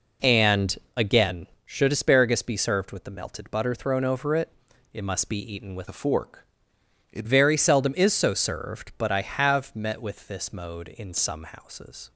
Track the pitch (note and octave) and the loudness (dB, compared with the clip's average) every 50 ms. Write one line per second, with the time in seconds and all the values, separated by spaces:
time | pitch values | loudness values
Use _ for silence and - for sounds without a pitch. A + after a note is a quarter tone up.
0 | _ _ _ _ - C3 A#2+ A2+ G#2+ G#2+ G#2 G2+ G2 F#2+ - - _ _ _ B2 | _ _ _ _ 2 4 6 6 6 6 4 4 2 0 -2 -6 _ _ _ -2
1 | A2+ G2 - A#2 G2+ F#2 F#2+ F2 D#2 _ _ _ _ - - - C#3+ C3+ C#3+ - | 0 4 4 4 4 2 -2 -8 -10 _ _ _ _ -14 -2 0 2 2 2 0
2 | - - C#3 C3 B2 A2+ A#2+ - - - G#2+ G2+ - - G#2+ G2 F#2+ - - F#2+ | 4 6 6 6 6 4 2 -2 -2 -4 -4 -2 -2 0 -2 -2 -2 -6 -12 -12
3 | _ G#2+ G2 F#2+ - - - - G2 - - G#2+ A2+ B2 B2 - - C#3 C3 C3 | _ -12 -12 -10 -12 -10 -12 -14 -12 -6 -6 -4 -2 -2 -4 -2 -2 -2 0 0
4 | C3 C3 C3 B2+ - D3 D3+ D#3+ E3 _ _ _ _ _ _ _ _ _ - A2 | 0 0 -2 -2 -2 -2 0 -2 -2 _ _ _ _ _ _ _ _ _ -10 -6
5 | G2+ F#2+ F#2 - - - A2 G#2 G#2+ A2+ G#2 F#2+ - G2 F#2 F#2 F2+ - - - | -4 -2 -2 -2 -2 -2 -4 -4 -4 -6 -10 -10 -8 -8 -8 -8 -8 -10 -12 -4
6 | - C#3+ C3 E2+ - _ - - _ _ _ _ _ _ _ _ _ _ _ _ | -2 0 0 0 0 _ -18 -20 _ _ _ _ _ _ _ _ _ _ _ _
7 | _ _ - - G#2+ A2+ C3 C3+ C#3+ D3 D#3 D3+ - - D3 C#3 B2+ D#3 C#3 F3+ | _ _ -12 -10 -2 4 6 6 6 6 4 2 4 4 4 4 4 2 2 2
8 | F3+ G#3+ - - - B2 F#2+ - - - E2+ - - G#2 G#2+ - - - - _ | 2 2 2 2 0 0 0 0 -2 -4 -4 -6 -6 -8 -10 -10 -12 -18 -6 _
9 | A2+ G#2 G2+ G2 G2 - - - C#3+ C#3+ C#3 C#3 C3 - _ A2 G#2+ A2 A2 - | -2 0 0 -2 -2 -4 -2 0 2 2 2 2 -2 -6 _ -6 -4 -4 -4 -4
10 | A#2 G#2 G2 - - - G2+ F2+ - - - F#2+ F2 E2+ E2+ E2+ E2+ - - - | -6 -10 -10 -10 -12 -12 -8 -8 -8 -8 -8 -8 -8 -8 -8 -10 -10 -12 -12 -12
11 | G#2+ F#2 F2 - - - E2+ D#2+ D#2+ - - - - - - - - - - - | -10 -6 -4 -4 -4 -4 -4 -8 -10 -14 -16 -18 -18 -18 -18 -16 -16 -16 -16 -18
12 | - - _ | -18 -18 _